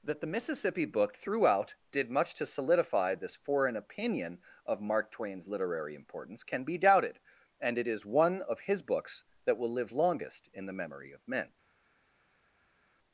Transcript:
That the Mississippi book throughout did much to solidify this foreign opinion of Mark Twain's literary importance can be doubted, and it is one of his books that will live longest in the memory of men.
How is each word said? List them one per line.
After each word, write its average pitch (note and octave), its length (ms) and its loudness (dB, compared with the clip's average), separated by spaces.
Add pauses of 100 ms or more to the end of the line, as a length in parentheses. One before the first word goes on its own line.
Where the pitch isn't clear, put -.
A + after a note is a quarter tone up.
That D3 160 -4
the D#3+ 80 -6
Mississippi F#3+ 580 -2
book G#2 300 2
throughout E3 600 2 (160)
did C3+ 180 0
much C#3 240 0
to D3 120 -2
solidify B2+ 680 2
this F2+ 200 -8
foreign C3+ 400 0
opinion G#2 640 -4 (260)
of G#2+ 140 -2
Mark G#2+ 320 0
Twain's G2 360 -8
literary E2+ 460 -2
importance D2 480 -12
can C3 220 -6
be E3 140 -4
doubted, F3+ 420 6 (400)
and A#2+ 180 0
it A#2 80 0
is A2 200 -2
one E3 360 4
of - 200 -4
his G3 200 -2
books - 420 -4 (200)
that A#2 140 2
will A#2 140 -2
live A#2+ 200 -4
longest C#3+ 640 -2
in G2 120 -10
the F#2+ 60 -8
memory C#2 400 -8
of C#2 160 -18
men. B2 240 -4 (1600)